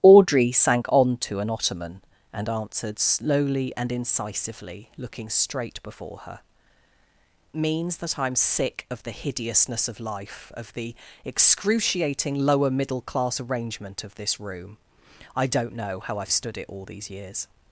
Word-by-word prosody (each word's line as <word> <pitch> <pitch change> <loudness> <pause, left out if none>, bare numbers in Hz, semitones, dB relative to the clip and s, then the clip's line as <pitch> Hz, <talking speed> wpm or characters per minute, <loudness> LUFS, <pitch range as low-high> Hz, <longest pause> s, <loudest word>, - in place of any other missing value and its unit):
Audrey 180 -11 +8
sank 120 -1 +4
on 125 -3 +3
to 100 -4 -5
an 105 +2 -5
ottoman, 90 -5 -5 0.3
and 105 +2 -7
answered 110 -1 -5
slowly 140 0 +1
and 120 0 -5
incisively, 115 -2 -4
looking 120 -3 -12
straight 105 - -1
before - - -15
her - - -15 1.2
"Means 160 +2 -2
that 170 -1 -5
I'm 130 -2 -4
sick - - +2
of - - -11
the - - -10
hideousness 115 +1 +1
of 110 - -12
life, 105 -3 -12
of 115 -3 -14
the 115 0 -9 0.3
excruciating 170 -10 +5
lower 140 -1 +1
middle 130 -1 -4
class 125 +1 -4
arrangement 115 -5 -8
of 100 - -17
this 105 -1 -3
room. 100 0 -13 0.6
I 130 0 -1
don't 120 -3 -3
know 100 -5 -8
how 105 - -8
I've 100 - -9
stood 115 -2 0
it - - -11
all 95 -1 -14
these 100 +1 -13
years. 95 0 -9
120 Hz, 150 wpm, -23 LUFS, 105-135 Hz, 1.2 s, Audrey